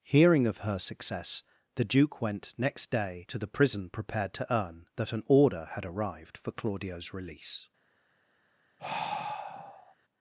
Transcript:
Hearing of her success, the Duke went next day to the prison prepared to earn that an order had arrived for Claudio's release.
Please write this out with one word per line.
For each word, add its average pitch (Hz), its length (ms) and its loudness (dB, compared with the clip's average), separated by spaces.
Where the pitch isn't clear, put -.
Hearing 151 460 6
of 104 120 -2
her 101 200 -2
success, - 640 -4
the 120 100 0
Duke 135 360 4
went 104 360 -6
next - 340 -2
day 92 360 -4
to - 100 -8
the 101 100 -4
prison 104 420 2
prepared 101 460 -4
to - 180 -2
earn 85 420 -2
that 113 180 -4
an 110 140 -4
order 123 440 6
had 98 140 -6
arrived 87 520 -6
for - 140 -8
Claudio's 95 640 -6
release. 87 540 -10